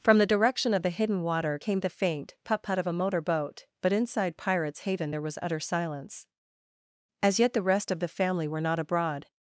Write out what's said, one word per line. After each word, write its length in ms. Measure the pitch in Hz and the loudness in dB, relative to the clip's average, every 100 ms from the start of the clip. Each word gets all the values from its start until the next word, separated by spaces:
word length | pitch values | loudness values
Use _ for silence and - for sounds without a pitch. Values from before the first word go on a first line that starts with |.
From 160 | - 214 | 6 6
the 80 | |
direction 480 | 202 208 233 254 247 | 6 4 4 2 0
of 80 | 196 | 2
the 80 | 175 | 0
hidden 320 | 170 220 196 | 0 0 0
water 380 | 170 165 160 147 | 0 0 0 -2
came 240 | - 190 | -2 -2
the 80 | 180 | -2
faint 480 | - 185 151 135 _ | -2 -2 -2 -8 _
putt 180 | - 220 | -4 -4
putt 160 | - 190 | 0 -2
of 80 | 175 | 0
a 60 | |
motor 280 | 175 190 180 | -2 0 0
boat, 460 | 160 165 147 - - _ | 0 -2 -2 -10 -20 _
but 120 | 185 | 0
inside 440 | 202 233 - 185 - | 0 0 -2 -2 -2
Pirate's 440 | - 185 151 - | -2 0 -2 -4
Haven 300 | 196 185 151 | -4 -2 -2
there 140 | 151 | -4
was 160 | 156 - | -6 -6
utter 160 | 170 156 | -4 -4
silence. 720 | - 170 170 143 139 - - _ _ _ _ _ _ _ _ _ | -2 -2 -2 -6 -10 -14 -14 _ _ _ _ _ _ _ _ _
As 180 | 196 196 | 2 4
yet 140 | 240 | 2
the 80 | 233 | 2
rest 280 | 185 196 - | 2 0 0
of 100 | 170 | -2
the 80 | 170 | -4
family 380 | - 185 180 156 | -2 -2 0 -2
were 140 | 156 | -2
not 180 | 160 165 | 0 -2
abroad. 500 | 156 175 165 143 - _ | 0 0 0 -4 -10 _